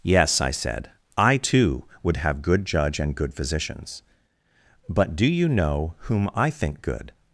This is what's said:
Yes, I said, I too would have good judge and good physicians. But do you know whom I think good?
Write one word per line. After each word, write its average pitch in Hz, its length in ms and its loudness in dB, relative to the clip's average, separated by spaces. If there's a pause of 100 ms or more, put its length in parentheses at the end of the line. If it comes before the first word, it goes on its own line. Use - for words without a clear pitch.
Yes, 90 380 4
I 67 100 0
said, - 380 -6 (280)
I 120 200 4
too 113 480 2 (180)
would 82 140 0
have 73 240 -2
good 90 240 2
judge 73 340 -2
and 73 160 -2
good 71 180 -4
physicians. - 680 -8 (880)
But 85 280 0
do 95 100 2
you 170 240 2
know 80 500 0
whom 101 360 0
I 131 140 0
think 76 320 -4
good? 57 300 -6 (220)